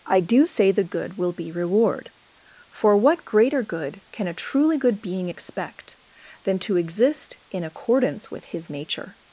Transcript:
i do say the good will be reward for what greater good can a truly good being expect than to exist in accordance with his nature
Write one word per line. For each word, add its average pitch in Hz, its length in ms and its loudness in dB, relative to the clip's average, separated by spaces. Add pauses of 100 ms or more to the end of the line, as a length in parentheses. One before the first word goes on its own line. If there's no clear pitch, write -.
i 196 140 4
do 233 280 4
say 196 260 4
the 190 120 2
good 175 340 -6
will 180 160 -2
be 170 180 -8
reward 175 600 0 (600)
for 208 260 2
what 285 280 2
greater 247 380 2
good 165 480 -6
can 196 160 -4
a 170 60 -4
truly 302 440 0
good 240 240 0
being 185 280 -4
expect - 720 -6 (460)
than 190 160 0
to 190 160 0
exist 190 640 0 (120)
in 175 140 -6
accordance 202 680 0
with - 160 -10
his - 220 -8
nature 147 480 -8 (160)